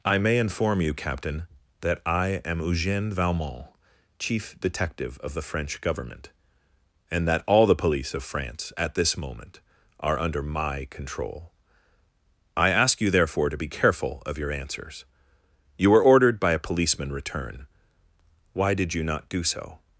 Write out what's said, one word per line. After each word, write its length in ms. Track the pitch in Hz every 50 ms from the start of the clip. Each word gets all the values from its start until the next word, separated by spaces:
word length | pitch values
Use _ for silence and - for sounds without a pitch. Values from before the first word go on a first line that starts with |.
| _
'I 140 | 98 98
may 220 | 98 101 110 117 120
inform 420 | 113 101 - - 113 107 104 95
you, 120 | 85 76 73
captain, 520 | - - 73 67 - - 78 73 78 85 - - - _ _ _ _
that 200 | - 85 82 - _
I 360 | 85 85 90 92 95 98 - -
am 160 | 85 85 82
Eugène 540 | 80 85 87 85 85 98 98 101 104 110 101
Valmont, 540 | 92 90 87 87 85 78 71 62 60 - - _ _ _ _ _ _ _ _ _
chief 400 | _ - - 117 110 - - -
detective 600 | - - 92 - - 92 78 - - 64 62 65
of 160 | - - 73 71
the 80 | 80
French 400 | 76 - - 78 76 73 - -
Government, 480 | - 85 80 - 65 58 - - - - _ _ _ _ _ _ _ _ _ _ _ _ _ _ _ _
and 160 | 82 87 85
that 160 | 82 82 82 -
all 200 | - 101 107 113
the 100 | 101 90
police 380 | 78 - 85 73 69 67 - -
of 100 | 71 67
France 480 | - - 73 67 58 60 - - - -
at 180 | - 85 80 -
this 240 | 87 85 - - -
moment 420 | - 67 58 55 - - - - _ _ _ _ _ _ _ -
are 200 | - 76 76 65
under 240 | 80 82 76 76
my 440 | 73 76 76 78 78 73 69 69 67 -
control. 600 | - - 73 69 - - 64 50 - - 85 - _ _ _ _ _ _ _ _ _ _ _ _ _ _ _ _ _ _ _ _ _
I 140 | 80 85 95
ask 300 | 90 104 123 131 - -
you, 100 | 113 98
therefore, 400 | 90 90 85 78 - 85 73 73
to 80 | 71 69
be 100 | 78
careful 560 | 71 - - - 117 82 - - 64 71 71 -
of 100 | - 73
your 160 | - 73 71
answers. 540 | 73 69 64 - - - - - - - - _ _ _ _ _ _ _ _ _ _ _ _ _ _ -
You 120 | 90 101
were 120 | 104 110
ordered 360 | 95 131 131 131 127 123 117 104
by 140 | - 87
a 60 | 82 78
policeman 540 | - - 87 85 85 78 - - 71 69
return. 540 | 69 69 - - - 76 64 53 - 62 65 - _ _ _ _ _ _ _ _ _ _ _ _ _ _ _ _
Why 220 | _ 90 101 98 101
did 180 | 95 92 82
you 100 | - 82
not 280 | 78 80 78 - - _
do 120 | - 92 85
so?' 340 | - - - - - - - _ _ _